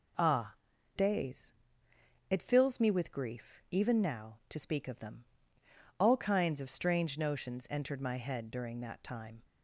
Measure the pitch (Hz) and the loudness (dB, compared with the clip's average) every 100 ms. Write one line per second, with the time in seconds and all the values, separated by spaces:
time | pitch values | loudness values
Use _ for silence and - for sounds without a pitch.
0 | _ - 165 131 104 - _ _ _ - | _ 0 2 2 -2 -14 _ _ _ 0
1 | 196 202 135 - - _ _ _ _ _ | 2 2 -4 -8 -14 _ _ _ _ _
2 | _ _ _ 190 - 247 262 - 226 180 | _ _ _ -2 6 6 6 4 2 2
3 | 170 147 123 120 - - _ 180 208 226 | -2 -4 -6 -8 -16 -20 _ 0 4 4
4 | 190 117 110 110 _ 147 - 147 139 117 | 2 -2 -10 -18 _ -8 -4 -4 -4 -10
5 | 107 113 - _ _ _ _ - - _ | -12 -14 -20 _ _ _ _ -20 -20 _
6 | 208 247 - 196 170 143 135 - 180 175 | 4 4 4 2 2 0 -4 0 2 2
7 | 165 139 151 143 - 123 - 143 139 135 | 0 0 -2 -2 -4 -8 -4 -4 -4 -4
8 | 135 127 120 127 113 123 120 120 120 - | -4 -4 -4 -6 -4 -6 -6 -6 -8 -10
9 | - 120 113 113 - _ | -10 -10 -10 -16 -20 _